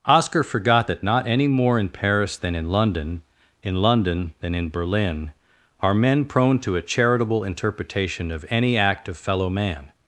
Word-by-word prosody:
Oscar 165 -1 +4
forgot 120 -3 +2
that 90 -1 -5
not 120 +5 +1
any 130 +5 +2
more 125 -3 +3
in 100 -3 -1
Paris 100 +1 0
than 90 -1 -4
in 80 0 -5
London, 85 -5 -1 0.4
in 95 - -4
London 95 -5 +1
than 85 0 -4
in 85 -2 -4
Berlin, 85 -3 -3 0.5
are 95 +1 +2
men 135 +6 +3
prone 130 -1 +3
to 95 -8 -3
a 85 - -2
charitable 120 -3 +1
interpretation 95 -2 -4
of 80 -2 -8
any 120 +1 +2
act 100 -1 +1
of 90 - -8
fellow 95 +2 -2
man. 90 -7 -4
100 Hz, 175 wpm, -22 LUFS, 85-120 Hz, 0.5 s, Oscar